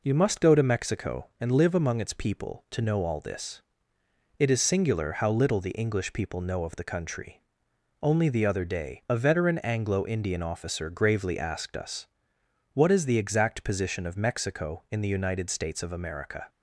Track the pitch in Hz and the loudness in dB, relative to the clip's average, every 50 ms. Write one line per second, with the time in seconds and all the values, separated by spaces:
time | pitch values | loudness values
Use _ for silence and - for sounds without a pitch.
0 | _ 139 135 151 185 208 - - - 165 151 147 139 127 120 - - - 110 - | _ 2 4 4 4 2 2 4 6 8 8 8 6 4 2 0 0 -4 -6 -4
1 | - 69 60 64 - _ _ _ 117 120 127 139 165 175 175 180 156 127 117 117 | -4 -6 -6 -8 -10 _ _ _ -2 2 4 4 4 4 4 2 2 2 0 0
2 | 101 - - - - 113 98 _ - - - - _ _ - - 113 110 104 101 | -4 -6 -6 -4 -4 -4 -4 _ -6 -10 -10 -10 _ _ -6 -2 0 0 0 0
3 | 87 85 80 73 - - 50 - - - - - _ _ _ _ _ _ _ _ | 0 -2 -4 -6 -6 -10 -10 -10 -10 -12 -14 -16 _ _ _ _ _ _ _ _
4 | _ _ _ _ _ _ _ _ 147 135 131 123 - - 180 190 190 147 104 82 | _ _ _ _ _ _ _ _ 4 4 4 4 4 2 2 2 4 2 2 2
5 | 78 73 - - 110 107 107 117 131 139 120 98 90 95 - - 113 113 107 95 | 0 -2 -2 0 0 2 2 2 2 2 2 0 -2 -4 -4 -4 -4 -2 -2 -2
6 | - - - - 98 - - 90 90 90 92 90 85 82 - - 87 - - 87 | -2 -2 -4 -4 -6 -4 -4 -6 -4 -2 -2 -2 -4 -4 -6 -10 -8 -6 -6 -6
7 | 82 - - - - - - _ _ _ _ _ _ _ _ _ _ _ _ _ | -6 -8 -10 -12 -12 -14 -18 _ _ _ _ _ _ _ _ _ _ _ _ _
8 | - 147 156 165 165 151 120 113 107 101 95 95 90 85 95 85 76 65 65 - | 0 2 4 4 4 4 4 2 2 2 2 0 -2 -2 -4 -4 -4 -6 -10 -12
9 | _ - 123 117 120 143 160 180 175 175 170 - - 117 117 113 110 104 98 98 | _ -2 0 2 4 4 4 4 4 2 0 0 -2 -2 -2 0 0 0 0 0
10 | - - 113 110 104 98 90 85 85 82 85 - - 82 - - 80 80 87 - | 0 0 -2 -2 0 -2 -2 -2 -2 -4 -6 -6 -6 -8 -6 -6 -6 -8 0 2
11 | 107 107 107 101 95 90 82 - 73 82 80 - - - - - - - - - | 4 4 4 2 0 -2 -2 -2 -2 -4 -4 -6 -8 -8 -8 -10 -8 -8 -10 -12
12 | - _ _ _ _ _ _ _ _ _ _ _ _ _ _ 131 151 175 196 196 | -12 _ _ _ _ _ _ _ _ _ _ _ _ _ _ 2 4 4 4 2
13 | 156 131 120 113 101 101 107 110 107 110 - - _ - 101 92 98 90 - - | 2 2 2 2 2 2 2 2 2 2 0 -6 _ -4 -2 -2 -2 -4 -4 -6
14 | 87 85 87 101 107 120 - - - 98 - - 82 76 80 - _ _ 107 107 | -6 -6 -4 -2 -2 -2 -2 -2 -8 -8 -6 -6 -8 -8 -8 -10 _ _ -6 -4
15 | 104 101 98 95 95 92 92 95 90 - - - - 80 78 - - 85 87 87 | -2 -2 -2 0 0 -2 -2 -4 -4 -6 -4 -4 -4 -6 -6 -6 -8 -6 -6 -6
16 | 87 82 78 71 69 _ - - - - _ _ | -6 -6 -8 -8 -10 _ -12 -14 -14 -14 _ _